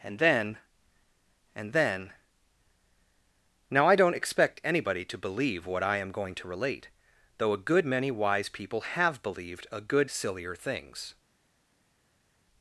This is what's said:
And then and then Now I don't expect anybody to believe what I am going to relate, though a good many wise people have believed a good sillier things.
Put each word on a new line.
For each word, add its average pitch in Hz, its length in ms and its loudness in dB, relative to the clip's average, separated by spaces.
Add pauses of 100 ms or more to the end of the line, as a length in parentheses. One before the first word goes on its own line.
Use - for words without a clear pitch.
And 104 160 -10
then 120 380 4 (960)
and 107 180 -10
then 98 380 0 (1600)
Now 139 180 6
I 190 80 10
don't 180 200 6
expect - 480 0
anybody 98 420 0
to - 120 -10
believe 95 480 -2
what 92 180 -2
I 101 140 2
am 98 140 -4
going 92 240 -6
to - 120 -12
relate, 98 420 -6 (480)
though 110 160 2
a 98 140 -4
good 175 180 4
many 131 280 0
wise 101 380 0
people 107 320 -6
have 165 420 -2
believed 90 500 -8
a 107 80 -8
good 139 280 2
sillier 90 480 -6
things. 82 600 -10 (1500)